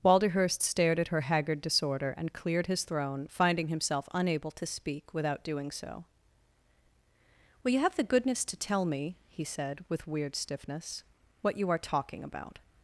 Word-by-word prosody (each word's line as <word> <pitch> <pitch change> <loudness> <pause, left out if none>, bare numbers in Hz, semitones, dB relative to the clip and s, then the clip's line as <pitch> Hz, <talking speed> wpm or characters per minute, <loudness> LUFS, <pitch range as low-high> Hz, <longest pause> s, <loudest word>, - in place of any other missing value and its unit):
Walderhurst 190 -1 +6
stared 165 -2 +5
at 170 - +1
her 160 -3 +1
haggard 155 0 +1
disorder 140 -4 +2
and 165 -1 -4
cleared 175 0 0
his 185 -1 +1
throne, 140 -3 -3
finding 175 -2 +3
himself 155 -3 0
unable 165 -4 0
to 170 - -8
speak 150 -2 -6
without 155 -3 -1
doing 145 -3 -4
so. 170 +3 -9 1.6
"Will 250 - +3
you 260 - +5
have 365 +5 +3
the 315 - +2
goodness 255 -1 +3
to 185 - -4
tell 195 0 +1
me," 155 +2 -3
he 160 - -6
said 145 +1 -5
with 165 -1 -4
weird 150 -2 -3
stiffness, 145 +3 -5 0.4
"what 205 -1 +1
you 200 -2 0
are 170 - +4
talking 145 -4 -3
about?" - - -11
165 Hz, 170 wpm, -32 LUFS, 150-180 Hz, 1.6 s, Walderhurst